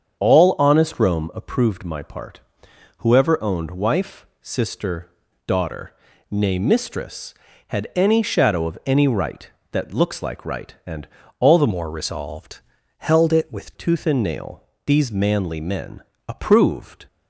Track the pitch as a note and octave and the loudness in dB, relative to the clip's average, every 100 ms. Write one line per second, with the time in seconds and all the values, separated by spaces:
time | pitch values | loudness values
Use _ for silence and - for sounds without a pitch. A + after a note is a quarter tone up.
0 | _ _ G#2 C#3+ F#3 F#3+ C#3+ D3+ D#3+ - | _ _ 4 6 6 4 4 4 2 2
1 | G2+ E2 D#2+ - - - A#2+ F#2+ F2 D2+ | 2 2 -4 -8 -8 0 0 0 -8 -8
2 | C#2+ - A1 - _ _ _ _ _ _ | -8 -12 -12 -16 _ _ _ _ _ _
3 | A2+ B2 D#3+ D#3+ G#2+ F2+ E2 F2+ G#2 D3+ | 4 4 4 0 0 -2 -4 -4 -2 -2
4 | F#3+ - _ _ - - A2+ - G2 E2+ | -4 -12 _ _ -10 -4 -4 -4 -6 -6
5 | E2+ _ _ _ - F#2+ E2+ G1+ - _ | -10 _ _ _ -4 -2 -2 -8 -14 _
6 | _ _ _ G2+ G2+ F#2 G#2+ A#3+ - F#2 | _ _ _ -2 0 0 0 0 -2 -8
7 | - - - _ _ _ _ G#2 G#2+ - | -10 -14 -18 _ _ _ _ -8 -4 -2
8 | G3 A3+ G#3+ - B2+ F2 E2 - - C#3 | 2 2 0 0 2 0 -4 -4 -2 2
9 | C#3+ A2 D2 - - _ _ - - G2+ | 2 0 -4 -8 -20 _ _ -6 -4 -2
10 | E3+ - C2 A#1 D#2+ B1+ - - - D#2 | -2 -2 -8 -8 -8 -8 -10 -18 -10 -10
11 | D2 _ - _ C3+ E3+ C3+ F2+ D#2+ D#2+ | -10 _ -20 _ 4 4 2 -2 -6 -6
12 | - D#2 D2 D#2 _ - _ _ _ _ | -8 -8 -8 -12 _ -20 _ _ _ _
13 | - D#3+ E3 D#3+ - G#2+ - - - E3+ | 0 2 4 2 0 -10 -12 -6 -2 0
14 | D#3+ C#3 F#2+ C2+ G1+ - _ _ - D3 | 0 0 0 -4 -10 -16 _ _ 0 0
15 | C3 G2 G#2 G#2 F2+ D#2+ D#2+ F#2+ G1+ - | 2 0 0 0 -2 -4 -4 -6 -6 -14
16 | - _ - - - A3 C3+ C2 - - | -20 _ -14 -10 4 4 4 0 -12 -20
17 | - _ | -20 _